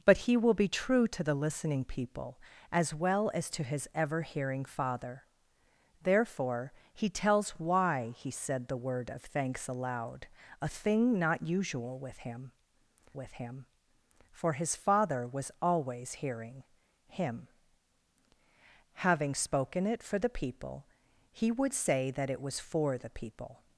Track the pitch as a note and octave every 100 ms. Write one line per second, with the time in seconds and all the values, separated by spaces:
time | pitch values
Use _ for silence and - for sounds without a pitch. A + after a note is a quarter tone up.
0 | - F#3+ - A#3+ A#3 G#3 G#3 - - B3+
1 | A#3 - D3+ C#3+ D3+ - D#3+ C#3 B2 -
2 | B2 - B2 - - - - F3 E3 D3+
3 | F#3 G3 G#3+ E3+ - - B2 C#3+ - D#3+
4 | D#3 D#3+ D#3+ D3+ C3+ C3+ C3+ - C3 B2
5 | B2 B2+ _ _ _ _ _ _ _ _
6 | F#3 G3 A#3 - B2+ A#2+ C3 - - -
7 | G#3+ - G#3 G#3 G3+ - E3 F#3 F3+ C#3
8 | A#2 B2+ C#3 - - C3 A#2+ C3 B2+ B2+
9 | A#2+ B2 - D3 C3 B2+ - B2+ B2+ B2
10 | A#2 C3 - - - - D3+ - G#3+ A3
11 | A#3+ G#3 D#3+ E3 D#3 F3+ F#3 C3 A#2+ C3
12 | C3 - B2+ A#2 C3 _ _ _ _ _
13 | - C#3 B2 - A#2+ C3 B2+ _ _ _
14 | _ _ _ - E3+ C#3 E3 - - G3+
15 | G#3 C3 A#2+ C#3 - - F3 F3 C3 B2
16 | B2+ - C#3 A#2 A2+ C3 - _ _ _
17 | _ - D#3+ A#2 - _ _ _ _ _
18 | _ _ _ _ _ _ - - _ -
19 | F#3 E3 D3 C3+ - C#3+ C3 F3+ G3 A3+
20 | - G3+ A#3+ - C3 - C3 C3+ - _
21 | _ _ _ - A3+ A#3 C4+ - - C3+
22 | C3 C3 C3+ B2+ C3+ - - E3 D3 B2+
23 | A#2 - A2+ - A#2+ B2 _